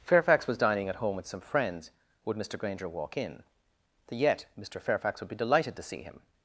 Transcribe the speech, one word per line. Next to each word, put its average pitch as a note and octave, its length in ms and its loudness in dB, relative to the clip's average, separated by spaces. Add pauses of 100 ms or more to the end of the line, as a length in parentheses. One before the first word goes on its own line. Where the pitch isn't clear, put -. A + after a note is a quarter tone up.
Fairfax E3+ 440 6
was B2 100 0
dining G#2 320 2
at F#2+ 60 -2
home G#2 200 -2
with F#2 120 -8
some F#2+ 140 -8
friends. F2+ 500 -2 (340)
Would A2 100 -2
Mister G#2+ 220 -6
Granger F#2+ 320 -6
walk D#2+ 280 -6
in? F#2+ 260 -8 (640)
The B2 100 -8
yet. A#2+ 380 2
Mister - 240 -12
Fairfax G#2 440 -2
would F#2+ 80 -10
be - 60 -8
delighted B2 400 2
to F2+ 60 -10
see C#2 200 -10
him. - 180 -14 (240)